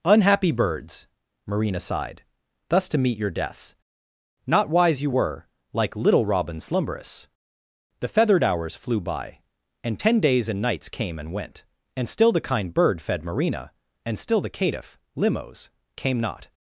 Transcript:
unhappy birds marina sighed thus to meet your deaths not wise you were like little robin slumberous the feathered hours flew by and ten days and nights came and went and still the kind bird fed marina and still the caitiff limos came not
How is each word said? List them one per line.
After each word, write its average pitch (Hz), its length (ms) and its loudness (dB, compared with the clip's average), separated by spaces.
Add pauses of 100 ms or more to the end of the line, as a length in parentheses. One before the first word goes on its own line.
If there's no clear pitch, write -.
unhappy 196 480 6
birds 85 540 -2 (400)
marina 101 340 0
sighed 73 440 -4 (460)
thus 180 200 2
to - 80 0
meet 127 220 2
your 104 100 0
deaths 82 460 -6 (720)
not 175 200 2
wise 165 360 2
you 147 80 0
were 104 400 -2 (240)
like 110 220 0
little 131 300 4
robin 85 360 0
slumberous - 680 -4 (720)
the 123 80 -4
feathered 208 360 4
hours 85 340 0
flew 117 240 -2
by 76 400 -8 (420)
and 113 160 -4
ten 220 240 2
days 127 300 2
and 98 100 -2
nights 107 300 -2
came 85 280 -6
and 78 140 -8
went - 320 -10 (320)
and 127 140 -4
still 226 220 4
the 170 100 0
kind 101 320 -2
bird 120 260 2
fed 82 240 -4
marina 90 480 -4 (320)
and 113 140 -2
still 214 240 0
the 107 80 -6
caitiff - 480 -6 (180)
limos 104 540 -4 (260)
came 127 240 -2
not 95 280 -6 (160)